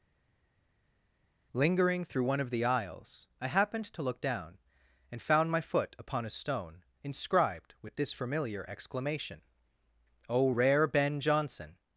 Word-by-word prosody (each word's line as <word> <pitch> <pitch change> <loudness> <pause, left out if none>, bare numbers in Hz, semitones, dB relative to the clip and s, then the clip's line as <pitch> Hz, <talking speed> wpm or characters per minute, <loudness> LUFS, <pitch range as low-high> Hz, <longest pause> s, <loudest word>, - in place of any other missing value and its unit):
Lingering 180 +6 +3
through 130 -5 -2
one 135 +2 +1
of 130 -3 -3
the 120 -1 -1
aisles, 120 -5 -2
I 130 - -3
happened 205 - +2
to 165 - -8
look 125 -3 -3
down, - - -4 0.5
and 120 - -10
found 160 +1 +4
my 165 0 +2
foot - - -2
upon 120 -4 -5
a 110 - -7
stone 90 - -4 0.2
inscribed 140 -1 +1
with - - -15
this 145 -1 +3
familiar 125 - -4
exclamation, 130 - -5 0.9
"O 130 +2 +3
rare 135 +5 +5
Ben 145 -1 +1
Jonson!" 140 - 0
135 Hz, 135 wpm, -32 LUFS, 120-155 Hz, 0.9 s, rare